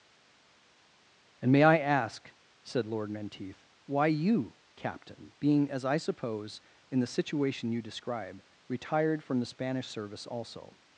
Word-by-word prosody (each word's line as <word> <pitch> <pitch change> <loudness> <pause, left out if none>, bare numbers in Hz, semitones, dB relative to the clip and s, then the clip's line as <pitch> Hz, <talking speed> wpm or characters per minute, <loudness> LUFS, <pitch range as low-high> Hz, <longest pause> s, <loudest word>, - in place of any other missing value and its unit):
"And 125 - +4
may 140 +2 +9
I 160 +1 +10
ask," 145 -2 0 0.3
said 115 -3 -2
Lord 110 -2 -4
Menteith, 100 -1 -10 0.2
"why 145 +2 +3
you, 165 +9 +2 0.2
Captain, - - -10
being, 145 -1 +4
as 135 -2 -5
I 135 +3 +2
suppose, 115 - -5 0.3
in 130 - +2
the 120 - +1
situation 135 -5 -1
you 115 0 -2
describe, 105 -3 -8 0.3
retired 155 +4 0
from 130 -4 -1
the 120 - -1
Spanish 130 +1 -5
service 105 -1 -9
also?" 120 -2 -11
130 Hz, 135 wpm, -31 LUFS, 110-145 Hz, 0.3 s, I